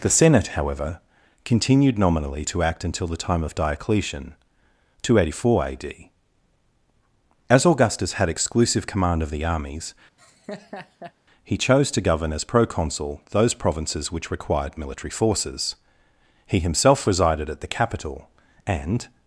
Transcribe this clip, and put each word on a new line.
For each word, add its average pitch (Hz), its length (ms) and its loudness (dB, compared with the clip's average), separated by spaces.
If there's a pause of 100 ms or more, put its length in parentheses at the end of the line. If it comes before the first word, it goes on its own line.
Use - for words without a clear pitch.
The 101 80 0
Senate, 151 380 6
however, 71 520 -4 (460)
continued 131 540 4
nominally 78 460 0
to 87 180 -2
act 82 200 -2
until 85 220 -4
the 85 180 -6
time 85 200 0
of 76 100 -6
Diocletian 78 800 -4 (720)
(two 123 100 2
hundred 107 80 8
eighty 80 260 -2
four 107 160 4
A. 67 120 -6
D). - 340 -14 (1400)
As 135 160 6
Augustus 120 460 2
had 95 140 0
exclusive 113 600 0
command 87 340 0
of 78 80 -2
the 76 160 -4
armies, 80 480 -6 (1500)
he 98 140 -4
chose 135 340 2
to 101 100 -2
govern 80 300 0
as 78 140 -6
Proconsul 78 880 -2
those 113 240 2
provinces 80 560 -4
which 82 180 -8
required 73 480 -4
military 73 320 -10
forces. 87 640 -2 (720)
He 101 140 2
himself 87 480 2
resided 82 420 2
at 76 120 -10
the - 120 -10
capital, - 560 -6 (380)
and 92 400 -4 (180)